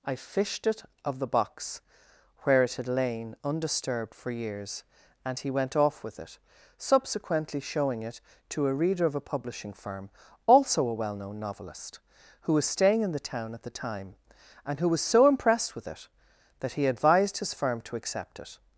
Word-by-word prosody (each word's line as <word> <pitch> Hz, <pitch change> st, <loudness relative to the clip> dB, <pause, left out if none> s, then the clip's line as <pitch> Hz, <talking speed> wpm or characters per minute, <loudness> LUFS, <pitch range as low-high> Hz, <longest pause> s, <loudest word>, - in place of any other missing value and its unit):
I 135 Hz, -, -3 dB
fished 200 Hz, -, -3 dB
it 220 Hz, 0 st, +1 dB, 0.2 s
of 140 Hz, -3 st, -4 dB
the 135 Hz, -, -3 dB
box, -, -, -2 dB, 0.6 s
where 130 Hz, -2 st, +5 dB
it 125 Hz, 0 st, -1 dB
had 125 Hz, -, -7 dB
lain 120 Hz, -3 st, -2 dB
undisturbed 145 Hz, -7 st, -2 dB
for 125 Hz, -, -7 dB
years, 105 Hz, -4 st, -7 dB, 0.4 s
and 130 Hz, -1 st, -4 dB
he 135 Hz, +1 st, -4 dB
went 135 Hz, 0 st, -1 dB
off 150 Hz, 0 st, +2 dB
with -, -, -10 dB
it, -, -, -15 dB, 0.4 s
subsequently 175 Hz, -, +1 dB
showing 135 Hz, -5 st, -2 dB
it 115 Hz, +1 st, -9 dB, 0.3 s
to 145 Hz, -2 st, 0 dB
a 135 Hz, -, +1 dB
reader 175 Hz, +4 st, +1 dB
of 145 Hz, -3 st, +1 dB
a -, -, -3 dB
publishing 120 Hz, -7 st, -7 dB
firm, 100 Hz, 0 st, -10 dB, 0.4 s
also 255 Hz, -, +7 dB
a 115 Hz, -, -2 dB
well 105 Hz, -2 st, -4 dB
known 100 Hz, +1 st, -10 dB
novelist, 100 Hz, -2 st, -10 dB, 0.4 s
who 160 Hz, -, 0 dB
was 150 Hz, -1 st, +4 dB
staying 200 Hz, +4 st, +4 dB
in 205 Hz, -4 st, 0 dB
the 145 Hz, -, -3 dB
town 115 Hz, -3 st, -7 dB
at 115 Hz, -, -13 dB
the 120 Hz, -, -10 dB
time, 100 Hz, -5 st, -8 dB, 0.5 s
and 145 Hz, 0 st, -5 dB
who 175 Hz, -, +2 dB
was 165 Hz, -2 st, +2 dB
so 245 Hz, +4 st, +8 dB
impressed 235 Hz, -5 st, +4 dB
with -, -, -11 dB
it, -, -, -11 dB, 0.5 s
that -, -, -4 dB
he 145 Hz, -2 st, 0 dB
advised 170 Hz, +10 st, +4 dB
his 205 Hz, -, -3 dB
firm 125 Hz, -4 st, -2 dB
to 120 Hz, -, -8 dB
accept 115 Hz, -, -7 dB
it. -, -, -14 dB
135 Hz, 185 wpm, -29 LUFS, 115-165 Hz, 0.6 s, so